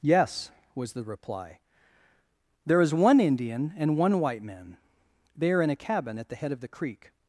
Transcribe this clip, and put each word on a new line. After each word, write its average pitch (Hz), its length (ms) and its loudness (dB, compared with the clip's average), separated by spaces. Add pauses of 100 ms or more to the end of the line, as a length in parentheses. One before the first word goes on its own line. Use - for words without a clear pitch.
"Yes," 156 500 2 (220)
was 123 200 -8
the 123 100 -8
reply. 95 560 -10 (1080)
"There 170 160 4
is 156 120 2
one 226 260 6
Indian 131 560 0
and 151 220 0
one 185 220 2
white 120 220 -2
man. 92 360 -16 (580)
They 165 160 0
are 185 100 2
in 156 80 2
a 143 60 0
cabin 131 420 -6
at 113 120 -12
the 120 60 -10
head 143 160 -6
of 123 100 -8
the 123 60 -14
creek." - 440 -12 (160)